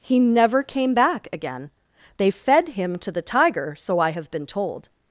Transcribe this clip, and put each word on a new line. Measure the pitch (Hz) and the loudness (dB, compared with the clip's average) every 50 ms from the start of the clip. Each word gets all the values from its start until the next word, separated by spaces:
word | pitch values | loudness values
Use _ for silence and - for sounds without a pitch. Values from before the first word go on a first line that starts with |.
| _ | _
"He | - 254 | 2 2
never | 254 247 240 233 233 226 226 233 269 277 | 4 4 4 6 4 4 4 2 0 -2
came | - - 269 262 262 254 | -2 -4 -2 -2 0 2
back | 233 254 320 349 - - - | 2 2 2 0 -4 -8 -12
again. | - 156 160 139 127 127 139 147 _ _ _ _ _ _ - _ _ | -12 -10 -8 -8 -8 -10 -12 -16 _ _ _ _ _ _ -20 _ _
They | - 196 196 | 0 0 0
fed | 190 - - 262 269 320 349 339 | 0 0 2 4 4 4 4 0
him | 247 196 185 180 180 | -6 -6 -4 -4 -6
to | 175 - 196 | -6 -8 -6
the | 160 175 | -8 -8
tiger | 165 - - 254 311 339 - 156 139 151 147 | -8 -2 0 2 2 2 0 -2 -6 -6 -8
so | - - - 185 175 | -8 -4 -2 0 2
I | 165 160 | 0 0
have | 156 170 156 - | -2 -6 -10 -8
been | - 151 147 | -8 -8 -8
told." | 139 - 202 202 165 - - - _ _ _ _ _ | -6 -6 -6 -6 -6 -8 -10 -16 _ _ _ _ _